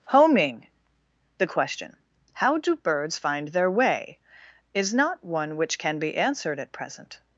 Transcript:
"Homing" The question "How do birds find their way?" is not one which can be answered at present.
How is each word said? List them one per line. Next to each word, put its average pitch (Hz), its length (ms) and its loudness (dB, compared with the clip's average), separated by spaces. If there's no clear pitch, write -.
"Homing" 233 600 6
The 190 80 2
question - 500 -4
"How 277 240 0
do 330 180 0
birds 156 420 -2
find 147 300 -4
their 180 200 2
way?" 190 500 0
is 196 220 -2
not 302 300 0
one 156 320 -4
which 156 200 -2
can 156 220 -4
be 151 180 -4
answered 170 440 -2
at 127 100 -12
present. - 480 -14